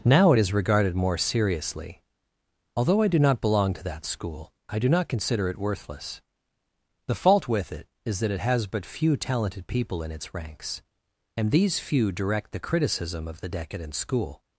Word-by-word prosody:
Now 160 +8 +8
it 125 - +7
is 100 -2 +3
regarded 105 -2 +3
more 90 -2 +1
seriously. 100 -6 -1 0.7
Although 180 - +3
I 210 - +4
do 165 -3 +3
not 140 -4 +4
belong 105 -3 +3
to - - -13
that 80 -4 -7
school, 75 -1 -6 0.2
I 105 - -2
do 125 - +2
not 175 +4 +3
consider 105 -5 0
it 90 - -6
worthless. 100 -8 -6 0.9
The - - 0
fault 190 -7 +5
with 105 -7 -1
it - - -11 0.2
is 105 -3 -3
that 110 -2 +1
it 95 - -3
has 120 -3 +1
but 95 -1 -5
few 155 -3 +1
talented 105 -7 -3
people 120 -9 -3
in 80 0 -7
its 80 - -10
ranks, 80 -4 -7 0.5
and 110 -1 0
these 180 +2 +4
few 115 - 0
direct 105 +3 -2
the - - -6
criticism 85 - -1
of 80 0 -11
the 90 - -7
decadent 85 -2 -8
school. - - -3
105 Hz, 185 wpm, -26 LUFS, 90-125 Hz, 0.9 s, Now